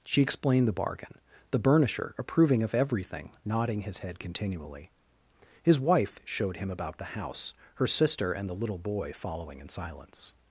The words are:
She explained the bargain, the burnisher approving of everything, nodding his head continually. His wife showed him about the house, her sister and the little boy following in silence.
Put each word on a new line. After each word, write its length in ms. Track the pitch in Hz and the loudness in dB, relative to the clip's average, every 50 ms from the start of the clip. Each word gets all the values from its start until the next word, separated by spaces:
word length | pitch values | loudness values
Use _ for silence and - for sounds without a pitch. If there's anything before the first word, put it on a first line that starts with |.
| _ | _
She 180 | - - 147 | 2 2 4
explained 460 | 139 131 - - - 139 127 131 123 | 4 4 0 0 2 2 4 4 4
the 60 | 113 95 | 2 2
bargain, 400 | 90 92 95 87 82 - - - - _ _ - - _ _ | 0 -2 -2 -4 -6 -12 -16 -18 -20 _ _ -20 -20 _ _
the 80 | - 120 | -2 4
burnisher 540 | 104 131 143 160 147 107 - - - - - | 6 6 6 6 6 4 0 -4 -6 -6 -6
approving 460 | - - - - 170 165 143 135 113 113 | -8 -8 -2 4 4 6 6 6 2 2
of 100 | 107 - | 2 2
everything, 580 | 117 139 143 123 98 92 - - 78 76 - - _ _ | 0 2 2 0 -2 -2 -6 -10 -12 -12 -14 -18 _ _
nodding 360 | 104 107 113 117 117 110 104 | -2 0 0 0 0 -2 -4
his 180 | 95 107 92 - | -4 -6 -8 -8
head 200 | - 90 87 - | -8 -10 -10 -8
continually. 720 | - 87 87 - 107 98 92 82 73 73 71 71 71 - _ _ _ _ _ _ _ _ _ _ - _ _ _ | -10 -8 -6 -4 -4 -4 -4 -4 -8 -10 -12 -14 -16 -18 _ _ _ _ _ _ _ _ _ _ -20 _ _ _
His 180 | _ 165 165 135 | _ 4 4 4
wife 400 | 131 151 180 151 104 - - - _ | 4 2 4 4 2 0 -4 -16 _
showed 320 | - - - 107 95 87 | -10 -4 -2 -2 -2 -2
him 140 | - 104 95 | -4 -6 -6
about 260 | 92 87 87 78 - | -4 -6 -6 -8 -8
the 160 | - 95 - - | -10 -12 -10 -8
house, 400 | 110 90 67 - - - - - _ - - _ | -8 -8 -6 -2 -2 -4 -4 -4 _ -20 -20 _
her 120 | - 135 | -2 2
sister 440 | 120 - - 156 151 - - 101 90 | 4 6 6 6 4 4 0 0 -2
and 180 | - 98 101 95 | -2 -4 -4 -6
the 60 | 90 | -4
little 240 | 95 117 107 101 87 | -4 -4 -6 -6 -6
boy 340 | 87 104 104 101 80 73 - | -6 -4 -4 -4 -4 -6 -8
following 460 | - - 90 82 82 82 73 69 69 | -8 -8 -6 -6 -6 -8 -10 -12 -14
in 100 | 71 71 | -6 -6
silence. 640 | - - - 82 76 71 73 - - - - - - _ _ _ | -4 -4 -4 -8 -10 -12 -14 -12 -8 -6 -6 -6 -8 _ _ _